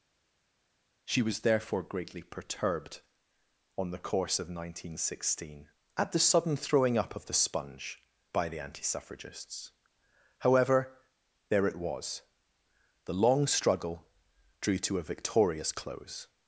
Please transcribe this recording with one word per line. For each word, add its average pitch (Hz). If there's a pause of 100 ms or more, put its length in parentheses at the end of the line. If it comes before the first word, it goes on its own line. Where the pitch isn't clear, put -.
(1040)
She -
was 110
therefore 107
greatly 87
perturbed - (760)
on 92
the 87
course 92
of 85
nineteen 85
sixteen - (260)
at -
the 170
sudden 165
throwing 127
up -
of -
the 90
sponge - (300)
by 87
the 80
Anti 71
suffragists. - (680)
However, 131 (520)
there 98
it -
was. 82 (840)
The 85
long 127
struggle 90 (540)
drew 95
to 95
a 85
victorious 82
close. - (200)